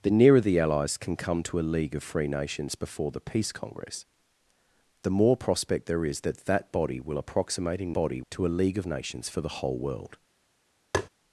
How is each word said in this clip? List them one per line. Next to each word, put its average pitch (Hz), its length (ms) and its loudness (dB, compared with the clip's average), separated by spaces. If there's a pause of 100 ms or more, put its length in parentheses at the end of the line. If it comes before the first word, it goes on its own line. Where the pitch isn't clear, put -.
The 104 60 2
nearer 123 320 10
the 98 180 4
Allies 76 380 2
can - 180 -4
come 85 280 -2
to 87 160 -2
a 80 100 0
League 80 240 0
of 76 80 -4
Free 78 260 -2
Nations 71 460 -4
before - 380 -6
the - 100 -8
Peace - 300 -4
Congress - 540 -12 (1000)
the 95 80 0
more 107 240 6
prospect - 520 -2
there 85 180 0
is 71 160 -4
that - 240 -4
that - 260 0
body 69 280 -2
will 73 180 -6
approximate 90 640 -2
in 90 120 -4
body 71 380 0
to 92 160 -2
a 85 80 2
League 95 240 2
of 92 80 -4
Nations 65 460 -6
for - 100 -6
the 76 220 -6
whole 65 160 -2
world. 64 400 -6 (1160)